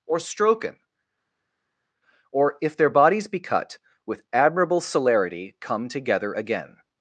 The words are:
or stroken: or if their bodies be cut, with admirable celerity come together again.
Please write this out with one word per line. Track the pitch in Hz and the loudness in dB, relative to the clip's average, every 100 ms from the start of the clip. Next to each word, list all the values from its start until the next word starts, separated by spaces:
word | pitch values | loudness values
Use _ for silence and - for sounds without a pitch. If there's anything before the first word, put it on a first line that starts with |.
| - | -2
or | 165 | -4
stroken: | - - 214 220 - - _ _ _ _ _ _ _ _ _ _ _ _ _ _ _ | -4 0 2 2 -2 -10 _ _ _ _ _ _ _ _ _ _ _ _ _ _ _
or | 139 143 - | 0 0 0
if | 156 156 | -6 2
their | 147 | 4
bodies | 143 151 214 208 | 6 4 2 -4
be | 180 | -10
cut, | - 101 - - _ _ - | -2 -4 -4 -16 _ _ -10
with | 101 _ | -10 _
admirable | 120 147 170 170 175 | 2 2 2 0 0
celerity | - 156 127 110 90 87 95 _ | 0 0 2 2 0 -4 -12 _
come | - 110 120 | -6 -6 -4
together | 143 127 95 104 | -6 -2 -2 -2
again. | 104 110 101 71 _ _ _ | -6 -4 -6 -6 _ _ _